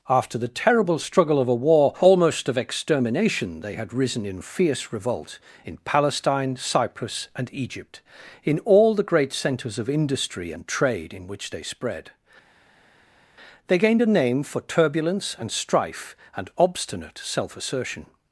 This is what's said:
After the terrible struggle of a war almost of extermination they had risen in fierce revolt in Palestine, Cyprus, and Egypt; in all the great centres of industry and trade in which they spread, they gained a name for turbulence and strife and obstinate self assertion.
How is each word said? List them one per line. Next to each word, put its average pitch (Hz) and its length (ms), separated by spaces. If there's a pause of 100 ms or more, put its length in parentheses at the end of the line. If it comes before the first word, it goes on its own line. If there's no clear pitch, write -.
After 131 300
the 117 80
terrible 202 500
struggle 151 420
of 127 80
a 123 80
war 143 440
almost 180 500
of 123 80
extermination 123 1000
they 104 160
had 107 180
risen 120 320
in 95 160
fierce - 500
revolt 104 460 (280)
in 85 180
Palestine, 139 720
Cyprus, - 800
and 127 180
Egypt; - 480 (440)
in 160 140
all 220 360
the 202 80
great 143 300
centres 127 440
of 113 120
industry 135 640
and 82 160
trade 101 480
in 92 120
which 98 220
they 80 140
spread, - 480 (1600)
they 185 120
gained 226 240
a 240 60
name 143 360
for - 180
turbulence 160 760
and - 120
strife - 640 (220)
and 95 220
obstinate 135 580
self - 400
assertion. - 480 (260)